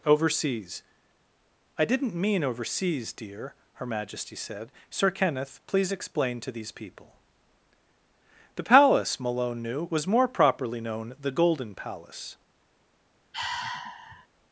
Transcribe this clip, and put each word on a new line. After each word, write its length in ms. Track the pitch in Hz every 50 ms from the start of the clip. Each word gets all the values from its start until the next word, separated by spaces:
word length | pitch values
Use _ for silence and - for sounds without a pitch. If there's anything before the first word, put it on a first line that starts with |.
| _
Overseas" 760 | 156 151 147 160 160 - - - 143 123 110 95 90 - - _ _ _ _ _ _ _ _ _ _ _ _ _ _ _ _ _ _ _
"I 60 | - 156
didn't 320 | 156 240 240 277 220 170
mean 260 | 170 185 214 208 185
overseas, 720 | 151 131 117 120 120 - - - 190 180 165 135 113 -
dear," 440 | - - 110 98 101 104 123 143 - _ _ _ _
Her 120 | - 127
Majesty 500 | 123 117 107 107 101 - 101 - - 107
said. 360 | - - - 107 101 117 127 _ - - _
"Sir 220 | - - 196 190
Kenneth, 480 | 185 - 196 175 143 131 135 - - - _
please 260 | - - 196 196 180
explain 480 | 196 185 - - _ 156 135 123 123 120
to 140 | - 131 110
these 180 | 113 107 -
people." 480 | - - 110 95 _ - 104 - _ _ _ _ _ _ _ _ _ _ _ _ _ _ _ _ _ _ _ _ _ _ _ _ _ - - _ _
The 80 | - 170
Palace, 560 | - 233 277 285 269 190 117 98 - - -
Malone 420 | 131 123 123 123 123 123 120 117
knew, 260 | 117 117 120 143 170 170
was 160 | 165 151 143
more 220 | 180 208 247 262 247
properly 500 | - - 160 139 - - 135 117 120 117
known 360 | 113 117 110 113 113 117 131 -
the 120 | 139 143
Golden 440 | 131 165 170 175 165 135 123 107 101
Palace. 640 | - - 120 101 85 85 82 - - - - - _ _ _ _ _ _ _ _ _ _ _ _ _ _ _ _ _ _ _ - - - - - - - - - - - - - - - - - - - _ _ _ _ _